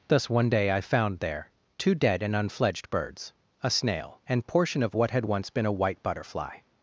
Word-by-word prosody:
Thus 145 -4 +4
one 120 0 +3
day 105 -4 +3
I 95 0 +2
found 105 -3 +1
there - - -5 0.3
two 195 0 +3
dead 125 - +2
and 105 0 -1
unfledged 105 -1 -1
birds, - - -5 0.3
a - - 0
snail, - - 0
and 120 -2 0
portion 170 -5 +2
of 110 -3 -1
what 115 +1 +2
had 125 -3 0
once 100 -1 -2
been 115 -5 0
a 105 - +1
white 95 -2 -1
butterfly. - - -6
110 Hz, 200 wpm, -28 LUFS, 100-125 Hz, 0.3 s, Thus